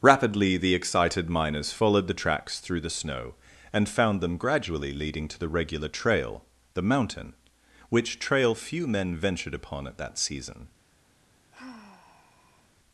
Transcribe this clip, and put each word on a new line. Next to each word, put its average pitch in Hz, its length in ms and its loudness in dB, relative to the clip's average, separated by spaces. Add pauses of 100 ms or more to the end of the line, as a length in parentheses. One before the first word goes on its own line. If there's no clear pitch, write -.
Rapidly 104 540 6
the 92 160 4
excited 87 560 2
miners 76 420 0
followed 101 360 4
the 92 80 -2
tracks - 440 -2
through 87 220 -4
the 80 80 -6
snow, 64 460 -8 (360)
and 104 160 2
found 107 320 2
them 87 180 0
gradually 87 560 -2
leading 76 340 -4
to - 120 -12
the 85 80 -4
regular 78 400 -2
trail 71 560 -2 (300)
the 90 80 -2
mountain, 120 520 -2 (560)
which 117 280 0
trail 127 380 2
few 165 320 -6
men 98 280 0
ventured 85 380 -2
upon 71 320 -10
at 60 140 -12
that 65 180 -10
season. 62 520 -8 (2250)